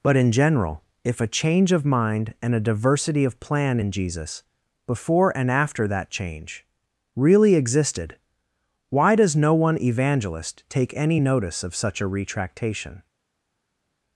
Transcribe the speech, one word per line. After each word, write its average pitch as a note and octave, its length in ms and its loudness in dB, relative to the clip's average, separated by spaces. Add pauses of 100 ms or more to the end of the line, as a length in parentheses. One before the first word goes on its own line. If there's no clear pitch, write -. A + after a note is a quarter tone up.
But C3+ 140 2
in B2 140 4
general, A2+ 520 2 (200)
if A#2+ 180 -2
a A2+ 60 0
change E3+ 440 0
of D#3+ 140 0
mind A2+ 560 0
and A#2+ 140 0
a A2+ 40 0
diversity C3 640 0
of B2+ 160 -2
plan C#3 400 -2
in G2+ 140 0
Jesus F2 520 -6 (440)
before E3+ 500 0
and B2+ 140 0
after C3 360 0
that G2 240 -4
change, D#2+ 540 -10 (500)
really F#3+ 400 6
existed: B2 640 0 (760)
why F3 260 4
does G3 180 4
no D3+ 200 4
one D#3+ 280 2
Evangelist A#2+ 840 -2
take B2+ 260 -2
any D#3+ 240 0
notice C3+ 460 0
of F2+ 120 -8
such - 240 -4
a G2+ 80 -4
retractation? G2 920 -6 (1160)